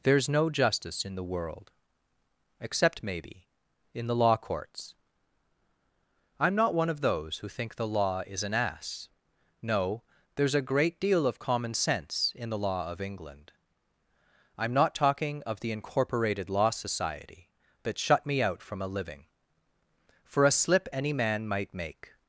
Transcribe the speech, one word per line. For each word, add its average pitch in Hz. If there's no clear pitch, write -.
There's 135
no 147
justice 123
in 98
the 92
world, 85
except -
maybe 90
in 117
the 120
Law 117
Courts. -
I'm 170
not 220
one 165
of 151
those 82
who 104
think -
the 113
Law 98
is 95
an 98
ass, 107
no, 107
there's 143
a 143
great 135
deal 185
of 117
common 120
sense -
in 117
the 110
Law 92
of 85
England. 85
I'm 117
not 147
talking 147
of 110
the 113
Incorporated 107
Law 101
Society -
that 113
shut -
me 143
out 95
from 95
a 95
living, 82
for -
a 143
slip -
any 139
man 110
might 101
make. 82